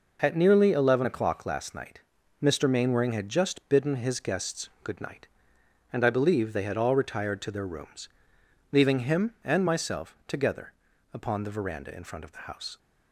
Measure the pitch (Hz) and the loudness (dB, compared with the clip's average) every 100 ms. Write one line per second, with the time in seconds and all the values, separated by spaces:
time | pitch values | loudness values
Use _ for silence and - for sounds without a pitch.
0 | _ _ 147 165 180 202 202 147 135 127 | _ _ 0 4 6 6 6 4 4 4
1 | 120 - 95 80 - 73 - - - - | 2 0 0 0 -4 -6 -8 -14 -14 -18
2 | _ _ _ _ 139 135 139 127 127 120 | _ _ _ _ 2 2 2 2 2 0
3 | 123 113 101 135 185 - _ 139 143 135 | 0 -2 -2 -2 -2 -6 _ 2 2 -2
4 | 123 123 - 95 - - - _ - 101 | -4 -4 -4 -4 -6 -10 -14 _ -12 -10
5 | - - - _ _ _ _ _ _ 123 | -12 -16 -20 _ _ _ _ _ _ 0
6 | 120 123 147 156 110 107 101 101 117 135 | 2 4 2 2 0 -2 -2 0 2 2
7 | 131 110 104 101 - 101 95 78 - - | 0 -4 -4 -4 -6 -8 -8 -8 -12 -18
8 | - _ _ _ _ _ _ 143 135 131 | -20 _ _ _ _ _ _ 4 4 2
9 | 123 165 226 _ - 165 185 165 - 80 | 0 0 0 _ -2 0 2 0 -4 -8
10 | 78 _ - 147 131 - - _ _ _ | -8 _ -10 -2 -2 -2 -14 _ _ _
11 | _ 120 120 104 104 104 95 78 69 - | _ -10 -4 -4 -4 -6 -6 -8 -12 -14
12 | 90 82 76 - - - - - _ _ | -14 -14 -14 -16 -16 -14 -14 -16 _ _
13 | _ | _